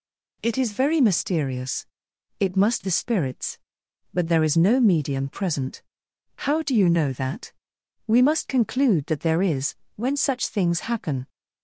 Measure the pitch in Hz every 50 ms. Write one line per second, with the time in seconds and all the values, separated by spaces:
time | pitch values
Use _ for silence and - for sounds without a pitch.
0 | _ _ _ _ _ _ _ _ - 233 226 262 262 220 208 - 262 294 330 330
1 | 262 214 180 - - - 185 160 143 135 127 127 127 127 - - - _ _ _
2 | _ _ _ _ _ _ _ _ 196 185 185 190 196 220 240 - - 196 - -
3 | - - 240 196 143 131 - _ - - - _ _ _ _ _ _ _ _ _
4 | _ _ - 180 170 165 170 160 156 156 147 160 170 196 240 269 247 208 175 156
5 | 147 143 135 135 135 139 - - 202 175 - 143 131 131 - - _ _ _ _
6 | _ _ _ _ _ _ _ - - - 294 320 320 - 269 214 190 175 170 165
7 | 151 139 131 - 131 131 170 - - - _ _ _ _ _ _ _ _ _ _
8 | _ - 220 247 247 285 320 - - - - 254 220 - - 247 285 262 202 156
9 | 143 - 156 143 - 165 160 170 196 185 147 135 139 - - _ - _ _ -
10 | 226 262 285 277 - - 254 - - - - 214 180 170 170 - - - 233 220
11 | - 165 139 127 131 _ _ _ _ _ _ _